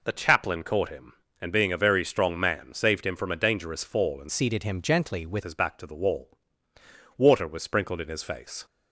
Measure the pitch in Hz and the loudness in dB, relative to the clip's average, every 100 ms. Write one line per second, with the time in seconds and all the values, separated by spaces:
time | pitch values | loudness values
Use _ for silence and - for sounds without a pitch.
0 | - - - 123 101 85 - 107 85 69 | -4 0 4 4 4 -4 0 0 0 -6
1 | - _ _ _ 90 101 101 87 104 95 | -18 _ _ _ -2 2 2 2 4 4
2 | 85 - 92 85 90 80 - - 110 101 | 0 2 2 2 -2 -2 -10 0 0 2
3 | 95 90 92 82 110 107 82 80 - 113 | -2 -4 -4 0 0 0 -4 -8 -4 0
4 | 87 69 73 - 127 107 110 92 87 165 | 0 -2 -8 -2 -2 0 -2 -4 0 0
5 | - 90 80 101 92 80 82 - 85 78 | 0 -6 -4 -6 -6 -4 -4 -4 -14 -2
6 | 95 73 64 _ _ _ _ _ - - | 0 0 -6 _ _ _ _ _ -20 -20
7 | - - 135 127 82 80 - 107 95 87 | -20 6 6 6 2 -6 -2 -2 0 -6
8 | 78 80 - 62 - - - _ _ | -6 -8 -8 -10 -10 -16 -16 _ _